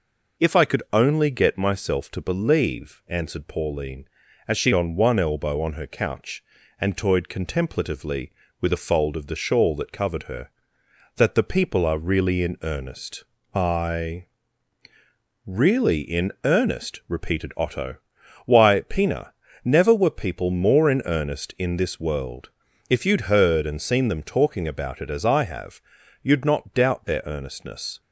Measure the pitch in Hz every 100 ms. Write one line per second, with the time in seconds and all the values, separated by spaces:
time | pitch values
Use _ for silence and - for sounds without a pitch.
0 | _ _ _ _ 165 185 151 135 - 107
1 | 131 156 151 127 104 - 98 98 - 71
2 | - - 78 92 110 160 98 60 73 -
3 | _ 87 80 78 73 82 78 71 69 67
4 | - _ _ _ - 110 131 95 85 82
5 | 113 110 82 76 76 73 80 76 71 -
6 | 92 64 - - _ _ _ _ 101 -
7 | 101 92 92 - 90 170 170 - 82 73
8 | 76 69 62 _ _ _ 90 85 - 82
9 | 76 76 73 80 - 123 95 73 69 -
10 | 101 80 - 64 - _ _ _ _ _
11 | _ - 113 - 214 190 185 98 82 78
12 | 82 95 92 90 87 - 80 71 65 -
13 | - - _ _ _ 101 87 85 85 82
14 | 82 85 - _ _ _ _ _ _ _
15 | _ _ _ _ - 92 156 247 202 80
16 | - 85 95 - 135 180 262 64 - -
17 | - 82 - 80 67 - 78 - 65 -
18 | _ _ _ - - 120 107 101 - -
19 | 196 69 - _ _ - 123 151 190 226
20 | 180 - 98 - 90 90 92 139 156 131
21 | - 80 73 73 - - 90 87 92 -
22 | 80 73 64 62 - _ _ _ _ 127
23 | 190 196 95 104 90 80 76 76 - 123
24 | 127 80 - 127 147 - 80 73 69 -
25 | 71 73 110 143 98 65 50 - _ _
26 | _ _ 123 143 139 147 - - 127 117
27 | - 76 - 76 67 - - 52 - -
28 | _